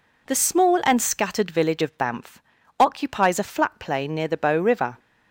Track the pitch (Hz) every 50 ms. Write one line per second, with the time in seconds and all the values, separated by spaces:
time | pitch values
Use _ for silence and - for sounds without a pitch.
0 | _ _ _ _ _ - 269 - - - - 339 370 359 349 359 - - 262 233
1 | - - - - 214 190 - - 208 175 160 165 160 160 160 - 160 143 _ _
2 | 135 123 120 - - - - - _ _ _ _ _ _ _ - 254 277 - -
3 | 294 269 - - 196 185 180 - 202 - - - 302 - _ _ - - 147 135
4 | 139 143 156 156 160 151 165 156 - 147 151 160 180 220 247 - 135 120 123 _
5 | _ _ _ _ _ _